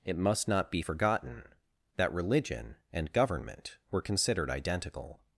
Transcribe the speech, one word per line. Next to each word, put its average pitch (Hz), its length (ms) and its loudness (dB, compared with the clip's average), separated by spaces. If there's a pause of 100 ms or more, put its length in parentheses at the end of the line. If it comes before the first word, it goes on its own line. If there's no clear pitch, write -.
It 90 140 0
must 98 300 4
not 98 240 2
be 87 100 0
forgotten 107 640 0 (540)
that - 160 2
religion 87 640 0 (160)
and 80 180 -2
government 110 680 -2 (120)
were 95 100 2
considered 95 480 0
identical. 71 720 -6 (160)